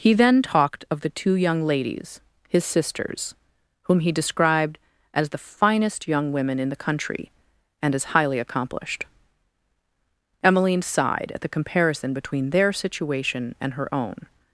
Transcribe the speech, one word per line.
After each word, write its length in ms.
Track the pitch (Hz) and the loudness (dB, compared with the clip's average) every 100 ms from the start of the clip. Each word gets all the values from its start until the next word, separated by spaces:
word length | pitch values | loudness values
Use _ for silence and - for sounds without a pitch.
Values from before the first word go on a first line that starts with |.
He 140 | 220 | 6
then 260 | 214 240 254 | 6 6 4
talked 420 | - 160 143 - - | 4 2 2 -2 -6
of 120 | 147 | -6
the 100 | 151 | -4
two 240 | - 190 | -2 0
young 280 | 185 175 165 | 2 2 0
ladies, 580 | 156 139 120 - - - _ _ _ | 0 0 -2 -8 -12 -20 _ _ _
his 160 | 175 | 0
sisters, 720 | - 170 156 - - - - - _ _ _ _ | 2 -2 -2 -6 -8 -8 -10 -14 _ _ _ _
whom 160 | - 180 | 0 2
he 120 | 165 | 2
described 680 | 160 - - 165 160 156 156 _ _ _ | -2 -4 2 2 4 0 -6 _ _ _
as 140 | 143 151 | -4 -2
the 100 | 147 | -6
finest 720 | - - 208 214 214 - - | -14 2 2 4 0 -4 -2
young 240 | 147 147 | 0 0
women 260 | 143 135 131 | -2 -2 -2
in 120 | 135 | -4
the 60 | 139 | -4
country, 540 | - 151 - - - _ _ _ _ _ | -4 -4 -4 -8 -10 _ _ _ _ _
and 120 | 151 | -2
as 220 | 135 - 165 | -2 0 0
highly 240 | 147 131 | 2 -2
accomplished. 640 | 120 131 131 - - - - _ _ _ _ _ _ _ _ _ _ _ _ _ | -2 -4 -4 -6 -8 -10 -12 _ _ _ _ _ _ _ _ _ _ _ _ _
Emmeline 400 | 185 185 185 180 | 4 6 4 0
sighed 520 | - - 131 - - - | 0 0 0 -2 -6 -8
at 60 | |
the 80 | 160 | -4
comparison 640 | 156 151 180 165 147 131 | -4 0 2 2 0 -4
between 380 | 135 - 139 135 | -6 -4 -4 0
their 200 | 175 196 | 2 2
situation 840 | 196 190 - 151 135 135 127 120 - | 0 -6 -6 -4 -2 -4 -6 -8 -6
and 140 | 135 | -8
her 200 | 131 135 | -6 -4
own. 220 | 143 110 - - _ _ | -4 -4 -8 -16 _ _